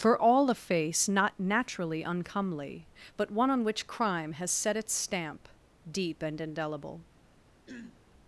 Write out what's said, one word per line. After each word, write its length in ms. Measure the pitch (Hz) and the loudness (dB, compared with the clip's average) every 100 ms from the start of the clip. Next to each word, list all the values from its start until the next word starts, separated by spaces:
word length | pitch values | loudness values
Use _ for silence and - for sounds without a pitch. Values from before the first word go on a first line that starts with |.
For 180 | 226 240 | 6 6
all 300 | 233 262 285 | 6 6 4
a 60 | |
face 520 | - - 175 156 165 - | 2 2 0 2 0 2
not 280 | 196 202 - | 2 2 0
naturally 640 | 190 214 254 - 170 160 | 0 2 0 -4 -2 -2
uncomely, 880 | 165 175 170 202 190 151 139 170 160 - - - | -2 -4 -2 -2 -2 -4 -8 -12 -16 -20 -16 -4
but 120 | 208 | -2
one 220 | 208 262 | 2 4
on 120 | 269 | 4
which 220 | 214 214 | 2 -2
crime 480 | - - 220 175 156 | -6 -2 0 0 -4
has 160 | 151 180 | -6 -2
set 260 | - 220 | 0 0
its 200 | 214 214 | -2 -2
stamp, 520 | - - 190 160 - - - _ _ 165 | -2 -2 -2 -4 -8 -18 -20 _ _ -8
deep 320 | 170 175 151 | -4 -4 -2
and 180 | 156 151 | -6 -4
indelible. 640 | 160 156 156 151 156 165 165 - - - - - - 247 233 - - - | -6 -4 -4 -4 -8 -14 -16 -20 -20 -20 -20 -20 -16 -14 -14 -20 -20 -20